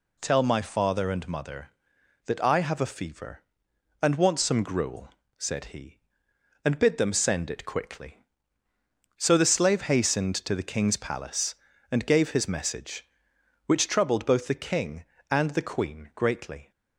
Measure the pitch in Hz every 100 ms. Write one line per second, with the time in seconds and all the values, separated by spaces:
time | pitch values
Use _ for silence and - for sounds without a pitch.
0 | _ _ - 135 127 113 101 - 98 95
1 | 95 95 82 80 69 69 73 _ _ _
2 | _ _ - 117 123 156 151 151 131 -
3 | 85 - - - _ _ _ _ _ _
4 | 151 147 185 160 - 123 98 92 69 62
5 | - _ _ _ - 73 - 76 69 _
6 | _ _ _ _ _ _ 151 147 240 -
7 | 101 101 - 92 82 - - - - -
8 | 69 - _ _ _ _ _ _ _ _
9 | _ _ - 165 160 - 180 196 - 135
10 | 110 - 95 92 - 95 - 110 104 -
11 | - 65 67 - - - _ _ _ 123
12 | - 151 156 135 107 82 - 64 65 -
13 | _ _ _ _ _ _ - 156 - -
14 | 165 113 - 123 - 135 - 175 87 80
15 | - _ _ 135 151 151 - - 85 76
16 | 76 - 117 120 - 73 - _ _